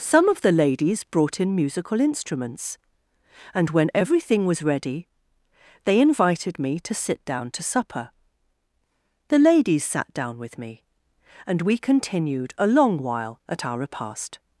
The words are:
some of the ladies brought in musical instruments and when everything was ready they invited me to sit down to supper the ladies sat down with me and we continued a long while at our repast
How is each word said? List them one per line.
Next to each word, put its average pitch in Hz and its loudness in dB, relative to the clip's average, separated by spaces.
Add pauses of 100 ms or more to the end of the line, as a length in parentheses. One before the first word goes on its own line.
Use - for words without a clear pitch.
some 330 4
of 381 -2
the 196 4
ladies 151 2
brought - -2
in 190 -2
musical 180 -2
instruments 151 -4 (720)
and 170 0
when 160 2
everything 220 2
was 170 -2
ready 143 -2 (760)
they 202 4
invited 180 2
me 143 -2
to - -8
sit - -6
down 123 -6
to - -10
supper - -4 (1200)
the 294 4
ladies 285 4
sat - -4
down 120 -6
with 117 -12
me 113 -14 (600)
and 175 0
we 208 2
continued 160 0
a 202 0
long 233 4
while 117 -4
at - -6
our 120 -4
repast - -10 (200)